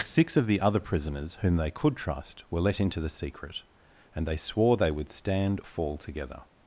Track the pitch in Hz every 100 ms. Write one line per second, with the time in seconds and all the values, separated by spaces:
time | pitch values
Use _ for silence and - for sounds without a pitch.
0 | - - 165 156 113 101 101 104 - 85
1 | 76 71 76 - 92 85 78 - 151 127
2 | - 69 - - - 85 95 98 98 87
3 | 78 - 73 - 71 - - _ _ _
4 | _ 80 80 80 - - 113 117 85 76
5 | 73 - - 95 98 101 - - 78 73
6 | - 73 67 64 - _